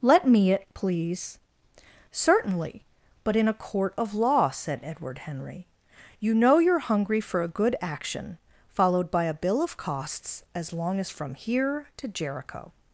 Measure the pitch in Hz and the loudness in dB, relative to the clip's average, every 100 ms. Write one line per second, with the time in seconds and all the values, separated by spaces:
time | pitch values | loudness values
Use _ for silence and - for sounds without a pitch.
0 | 240 339 302 226 190 196 - - 190 170 | 6 6 6 6 6 2 -2 -6 -2 -2
1 | 165 180 - - _ _ _ _ - - | -2 -6 -8 -18 _ _ _ _ -20 -20
2 | _ - - 415 - 180 156 - _ _ | _ 0 4 4 2 -4 -4 -10 _ _
3 | _ _ - 214 220 214 - 196 190 - | _ _ 0 2 2 0 -6 -2 -2 -2
4 | 220 208 233 285 143 135 - 143 151 156 | -4 0 2 4 2 -2 -8 -8 -8 -10
5 | 131 131 - 135 139 143 - _ _ - | -12 -10 -10 -10 -10 -14 -18 _ _ -20
6 | - _ 214 226 240 311 339 349 - 208 | -20 _ 0 4 6 6 6 2 2 0
7 | 202 214 - 180 170 - 220 - 175 147 | 2 -2 0 -2 -2 0 0 0 -6 -8
8 | - - - 170 _ _ _ - 185 180 | -8 -8 -10 -14 _ _ _ 0 2 2
9 | 175 175 165 151 180 208 240 - - 139 | 0 -2 -2 -2 -2 0 -2 -4 -6 -6
10 | 139 - - - _ 175 165 170 170 196 | -6 -10 -12 -16 _ -10 -8 -4 -2 -2
11 | 185 - 147 160 220 247 269 294 285 - | -4 -8 -10 -8 -4 -2 0 -4 -10 -12
12 | 247 - 147 135 - - - _ _ | -10 -6 -6 -6 -10 -14 -16 _ _